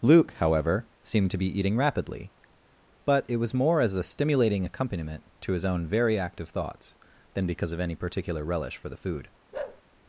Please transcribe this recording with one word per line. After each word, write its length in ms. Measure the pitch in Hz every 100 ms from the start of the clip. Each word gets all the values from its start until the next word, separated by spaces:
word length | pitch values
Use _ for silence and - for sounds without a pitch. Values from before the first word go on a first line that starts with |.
Luke, 300 | 120 165 - -
however, 500 | 80 80 76 98 - _
seemed 260 | - 110 95
to 60 | 87
be 220 | 92 98
eating 180 | 95 113
rapidly, 540 | 143 - - - - _ _ _ _ _ _ _
but 180 | - 139 -
it 100 | 120
was 160 | 113
more 280 | 127 143 165
as 140 | 117
a 80 | 95
stimulating 640 | 85 - 147 143 113 101
accompaniment 600 | 90 - 131 90 78 76 - _
to 100 | -
his 140 | 92
own 200 | 92 90
very 320 | 82 104 120 107
active 320 | 90 - 80
thoughts 460 | 95 78 - - - - - -
than 120 | -
because 280 | 92 85 87
of 60 | 82
any 160 | 87
particular 500 | 82 90 - 90 80
relish 320 | 76 85 64 -
for 100 | 78
the 100 | -
food. 320 | 95 78 - _ _ - - - _ _